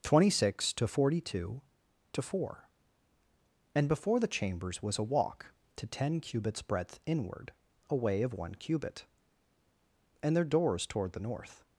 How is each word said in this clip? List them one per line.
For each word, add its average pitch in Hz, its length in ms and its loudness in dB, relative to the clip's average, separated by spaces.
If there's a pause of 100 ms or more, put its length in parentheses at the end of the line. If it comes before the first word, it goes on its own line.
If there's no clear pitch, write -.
Twenty 156 460 6
six - 240 -4
to 117 140 0
forty 143 480 0
two 98 280 -4 (520)
to - 100 -2
four - 460 -6 (1040)
And 147 120 4
before 202 320 2
the 220 100 2
chambers 92 520 -4
was 104 160 -2
a 107 60 -2
walk - 500 -2 (240)
to 117 100 -8
ten 151 340 -2
cubits 110 420 -4
breadth 90 420 -4
inward, 147 480 -4 (380)
a 147 40 2
way 110 280 2
of 123 100 0
one 87 220 -6
cubit; - 500 -4 (1200)
and 151 120 2
their 170 100 4
doors 147 420 2
toward 95 260 -2
the 90 60 -8
north. - 480 -8 (140)